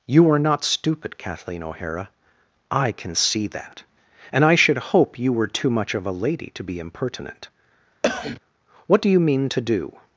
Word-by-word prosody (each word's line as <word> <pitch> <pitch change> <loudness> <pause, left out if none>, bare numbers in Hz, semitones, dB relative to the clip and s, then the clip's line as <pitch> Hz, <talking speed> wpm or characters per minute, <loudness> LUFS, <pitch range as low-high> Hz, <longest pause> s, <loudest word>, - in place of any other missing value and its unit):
"You 160 +5 +7
are 150 - +4
not 145 -1 +1
stupid, 155 0 -1
Kathleen 85 -1 -9
O'Hara 80 +4 -8 0.6
I - - +1
can 90 - -11
see 105 +5 +2
that - - -13 0.5
and 135 - +4
I 160 +2 +7
should 150 -6 +4
hope - - +3
you 130 +2 +1
were 115 -3 0
too 135 +7 -1
much 110 -4 -1
of 100 -3 -5
a 95 -2 -5
lady 150 - -4
to - - -9
be 90 -2 -8
impertinent. 85 +10 -9 1.4
What 205 +5 +5
do 210 - +3
you 190 -1 +6
mean 135 -5 +1
to 130 - -1
do?" 115 -2 -3
125 Hz, 175 wpm, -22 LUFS, 95-150 Hz, 1.4 s, You